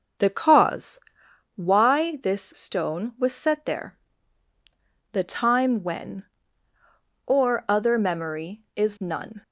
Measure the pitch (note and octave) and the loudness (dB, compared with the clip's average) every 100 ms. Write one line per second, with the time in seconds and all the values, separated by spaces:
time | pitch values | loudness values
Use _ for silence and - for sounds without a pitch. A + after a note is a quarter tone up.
0 | _ _ G3 - - D4 - - - - | _ _ 0 2 6 6 6 0 -6 -8
1 | _ _ _ _ _ - E3+ G3 A#3+ C#4+ | _ _ _ _ _ -6 2 4 4 2
2 | E4 D4 F#3+ G3 - - - F#3+ D#3 D#3+ | -2 -4 -4 -2 -4 -6 -6 -4 -4 -4
3 | A3+ A#3+ B3+ - D#4 D4+ - C3+ - _ | -8 -2 -4 0 -2 -2 -4 -6 -8 _
4 | _ _ _ _ _ _ _ _ _ _ | _ _ _ _ _ _ _ _ _ _
5 | _ G#3 F#3 - A#3 B3 C4 A#3 F3 E3 | _ -4 -4 -2 2 2 2 0 -4 -8
6 | - G3 - _ _ _ _ _ _ _ | -10 -14 -16 _ _ _ _ _ _ _
7 | _ _ - C4+ B3 A#3+ - G#3 A#3 A#3 | _ _ 0 2 2 0 0 0 2 2
8 | G3 E3 E3 D#3 E3 G#3+ _ - G#3+ G3+ | 0 -2 -6 -6 -8 -12 _ -2 -2 -2
9 | F3+ D#3+ - - _ | -6 -6 -8 -16 _